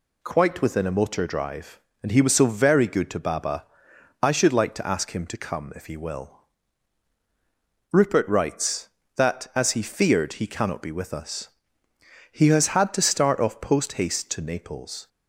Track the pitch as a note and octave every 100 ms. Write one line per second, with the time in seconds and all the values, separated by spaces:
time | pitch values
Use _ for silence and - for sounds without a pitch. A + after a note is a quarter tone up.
0 | _ _ - - F3+ - B2+ G#2+ F#2+ F#2+
1 | G#2+ - E2+ D#2 C#2+ C#2+ - - _ _
2 | G#2 A2+ C3+ - C3 G#2+ C3+ D3+ A#2+ G2
3 | F2+ F2+ E2+ D#2+ C#2+ D2 _ _ _ -
4 | _ _ C3+ D3 - A#2+ A2 - - F#2
5 | - F#2+ E2+ - - E2 C#2+ D#2+ - D#2
6 | E2 C#2 C2+ _ _ _ _ _ _ _
7 | _ _ _ _ _ _ _ _ _ F3
8 | G3 D3+ G2 G2+ D#2 - - - - _
9 | _ - B2+ - - B2+ B2+ A#2 G#2+ -
10 | G3 G2 D2+ - G#2+ - G#2+ D2+ D#2+ D#2+
11 | F#2 D2+ D2+ - - _ _ _ _ _
12 | _ - - - D3+ D#3 D3 F#3 G3 -
13 | - - C#3 C3 A2 - - C#3+ - -
14 | F2 - - - D#2 E2+ - C#2 B1+ -
15 | - _